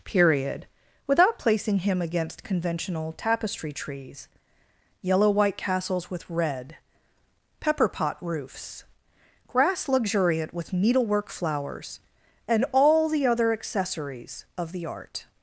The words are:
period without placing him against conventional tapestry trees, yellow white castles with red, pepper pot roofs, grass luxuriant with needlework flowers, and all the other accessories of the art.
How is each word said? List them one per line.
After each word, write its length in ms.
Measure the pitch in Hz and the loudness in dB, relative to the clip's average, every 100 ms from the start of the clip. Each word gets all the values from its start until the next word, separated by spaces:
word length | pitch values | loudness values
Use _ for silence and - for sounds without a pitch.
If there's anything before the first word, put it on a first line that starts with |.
period 600 | - 190 175 143 135 139 - _ _ _ - | 0 4 4 4 -2 -8 -12 _ _ _ 0
without 320 | 277 381 - | 6 6 4
placing 400 | 233 214 - 202 | 2 2 2 0
him 220 | 190 185 | 0 -2
against 420 | 170 170 160 - | -2 -2 -4 -8
conventional 680 | - 180 170 170 - 165 160 | -4 -2 -2 -4 -4 -4 -6
tapestry 640 | 160 220 226 214 - 156 | -4 -2 0 -2 -6 -8
trees, 540 | 147 - 139 131 139 - _ _ _ _ _ _ _ | -8 -8 -10 -12 -16 -20 _ _ _ _ _ _ _
yellow 280 | 180 185 208 | 0 4 4
white 280 | 202 202 202 | 4 2 0
castles 520 | - 185 - 180 - | -4 -2 -2 -4 -4
with 200 | 175 - | -10 -4
red, 460 | 170 160 135 131 147 _ _ _ _ _ _ _ _ | -2 -2 -2 -10 -18 _ _ _ _ _ _ _ _
pepper 280 | 302 302 214 | -2 2 0
pot 300 | - 156 - | 2 -4 -4
roofs, 600 | 175 156 131 - - - - _ _ _ _ _ _ | -6 -6 -6 -14 -16 -16 -20 _ _ _ _ _ _
grass 420 | 247 302 370 - | 2 2 2 0
luxuriant 640 | 262 214 208 180 160 156 | 2 2 2 2 2 -2
with 180 | 170 - | -6 -2
needlework 580 | 180 208 254 226 208 202 | 2 4 2 2 0 -2
flowers, 720 | - 165 147 143 131 - - _ _ _ _ - | -4 -2 -2 -4 -10 -12 -18 _ _ _ _ 0
and 180 | 226 240 | 0 2
all 380 | 262 294 320 320 | 4 6 6 2
the 160 | 302 | 2
other 260 | 262 233 226 | 2 2 2
accessories 920 | 220 - 208 180 - 143 127 - - - - | 0 -4 -4 -2 -4 -8 -10 -12 -16 -12 -8
of 160 | 165 | -6
the 120 | 180 | -6
art. 420 | 165 101 - - - _ | -8 -8 -10 -14 -16 _